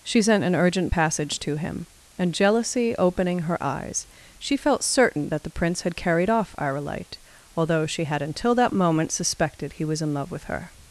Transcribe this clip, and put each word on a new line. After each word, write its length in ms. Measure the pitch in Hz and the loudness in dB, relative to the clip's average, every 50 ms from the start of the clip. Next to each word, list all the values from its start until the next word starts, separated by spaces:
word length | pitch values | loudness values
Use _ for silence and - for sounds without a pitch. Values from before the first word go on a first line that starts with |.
| - | -10
She 180 | - - 240 | 2 2 4
sent 220 | 196 220 220 202 - | 6 6 4 4 4
an 120 | 180 180 | 2 4
urgent 360 | 147 175 180 175 190 175 - | 4 4 4 4 2 0 0
passage 500 | - 175 160 156 - - 151 147 - - | 2 2 2 2 0 -2 -4 -4 -4 -6
to 160 | - 156 147 | -4 -4 -4
him, 300 | 151 165 - - - 170 - - - - - - | -4 -4 -6 -6 -8 -10 -12 -18 -20 -20 -18 -4
and 160 | - 180 180 156 | -2 -2 -2 2
jealousy 600 | - 196 202 214 233 233 - - 247 233 226 - | 4 4 4 4 4 0 0 0 0 0 0 2
opening 420 | - 175 180 180 - 185 180 180 180 | 2 2 2 2 2 0 0 0 -2
her 220 | 160 165 170 - | -2 -2 -2 -2
eyes, 440 | - 139 135 - - - - - - - - - - - - | -2 -4 -4 -4 -6 -6 -8 -8 -8 -10 -20 -20 -20 -20 -20
she 180 | - - - 277 | -14 -4 -2 -2
felt 280 | 269 - 302 262 - - | 0 2 2 2 2 0
certain 460 | - - 277 247 - - 151 147 | 0 4 4 4 4 2 -2 -4
that 160 | - 160 151 - | -2 -4 -4 -6
the 60 | 160 | -8
Prince 320 | - - 175 170 175 - | -4 -2 -2 -2 -2 -2
had 140 | - 180 170 | -4 -6 -6
carried 340 | - - 180 165 170 180 202 | -2 -2 0 2 2 2 2
off 260 | 226 226 196 - - - | 2 0 0 -4 -6 -6
Irolite, 580 | 147 143 135 143 143 - - - - - - - - - - - - - - | -4 -4 -4 -4 -6 -6 -8 -10 -10 -14 -16 -18 -18 -20 -20 -20 -20 -8 -2
although 300 | 170 165 160 170 160 156 | -2 0 2 2 0 0
she 200 | 156 - - 165 | -2 -2 -4 -2
had 160 | 139 156 143 | -2 -2 -4
until 340 | 143 156 147 - - 240 240 | -4 -4 -6 -2 0 2 4
that 180 | 240 247 - - | 4 2 2 2
moment 380 | 196 180 170 160 156 160 - | 2 2 4 4 2 0 0
suspected 600 | - - 175 - - - 165 151 - - 151 143 - | -2 -4 -2 -4 0 0 -2 -2 -2 -8 -10 -10 -6
he 120 | - 156 | -6 -4
was 160 | 151 156 156 | -4 -2 -2
in 120 | 160 151 147 | -2 -2 -2
love 180 | 143 139 180 | -4 -4 -6
with 140 | - 147 - | -8 -10 -8
her. 260 | - - - 175 170 - - - - | -8 -8 -8 -8 -12 -18 -20 -20 -20